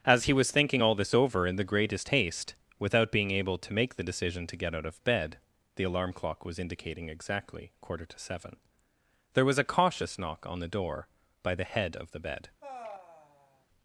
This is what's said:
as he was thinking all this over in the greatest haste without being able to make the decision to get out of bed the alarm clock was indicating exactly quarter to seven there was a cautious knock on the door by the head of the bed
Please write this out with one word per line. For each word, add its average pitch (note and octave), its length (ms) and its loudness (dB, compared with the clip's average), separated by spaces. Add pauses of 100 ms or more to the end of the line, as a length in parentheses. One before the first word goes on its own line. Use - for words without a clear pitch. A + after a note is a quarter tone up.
as B2 220 6
he C#3+ 80 4
was C3 160 4
thinking C#3 340 4
all A2 140 6
this G2+ 180 0
over A#2 320 4
in F#2 120 0
the G2+ 80 0
greatest G2+ 440 0
haste A2 460 0 (260)
without A2 320 2
being G#2 200 2
able F#2+ 260 0
to - 160 -10
make A#2 220 0
the - 80 -6
decision F2 440 -4
to F#2 100 -12
get E2+ 180 -4
out D#2 100 -6
of - 200 -10
bed F2 340 0 (360)
the G2 80 -2
alarm F2+ 300 -2
clock - 320 -6
was F2 140 -8
indicating E2+ 500 -8
exactly E2+ 640 -10 (100)
quarter E2 240 -10
to - 140 -20
seven - 380 -12 (760)
there C3 120 6
was C3+ 140 4
a C#3+ 60 0
cautious - 540 2
knock D#2+ 280 -8
on F2 120 -6
the E2+ 80 -4
door E2 400 -4 (360)
by F#2 120 0
the F2+ 100 -4
head F#2+ 320 -4
of - 140 -12
the - 80 -12
bed D#2+ 300 -8 (1400)